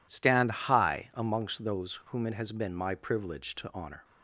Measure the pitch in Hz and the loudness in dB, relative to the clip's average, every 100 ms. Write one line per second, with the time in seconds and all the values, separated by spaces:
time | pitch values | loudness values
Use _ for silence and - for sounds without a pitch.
0 | _ - 139 127 123 110 - 123 87 71 | _ 2 4 6 4 0 4 6 6 0
1 | - 120 113 110 104 - 110 98 90 - | -6 -4 0 0 -2 -4 -2 -2 -4 -10
2 | - 123 113 113 107 110 104 90 92 95 | -6 -4 -2 -2 -6 -4 -4 -2 -2 -4
3 | - 113 95 73 - - - 95 78 73 | -2 -2 -2 -8 -8 -8 -8 -8 -10 -12
4 | _ _ | _ _